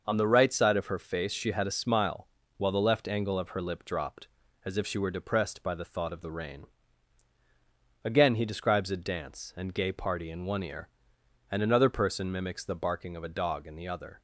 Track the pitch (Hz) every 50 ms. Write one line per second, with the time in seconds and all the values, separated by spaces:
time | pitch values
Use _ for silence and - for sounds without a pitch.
0 | _ - 110 107 107 107 117 123 131 131 - - 117 107 104 101 - - 101 87
1 | - - - 90 90 101 - - - 113 98 104 98 98 - - - 120 117 110
2 | 104 87 - - - _ _ _ _ _ _ - 98 98 95 101 101 113 113 -
3 | - 98 104 104 101 98 95 95 92 - - 95 90 87 85 - - - - 80
4 | 73 69 _ - - _ _ _ _ _ _ _ _ 98 95 104 98 - - 104
5 | 98 92 87 92 - - 117 110 104 - - - _ 92 87 82 87 - - 92
6 | 85 82 85 82 80 82 80 82 80 71 69 73 - _ _ _ _ _ _ _
7 | _ _ _ _ _ _ _ _ _ _ _ _ _ _ _ _ _ _ _ _
8 | _ 120 110 143 147 135 117 110 120 107 101 - - 113 104 104 95 92 98 90
9 | 90 101 92 82 73 65 - - - - - 87 92 95 87 - 92 95 92 -
10 | - 98 90 87 85 80 82 87 90 92 101 98 92 76 69 76 - _ _ _
11 | _ _ _ _ _ _ _ _ _ _ 101 101 104 107 117 120 131 131 - -
12 | 104 92 - - 95 92 92 92 95 92 90 - - - 92 82 - 90 87 -
13 | - 90 85 82 80 82 82 95 90 85 78 73 73 76 76 82 85 90 90 87
14 | - - - -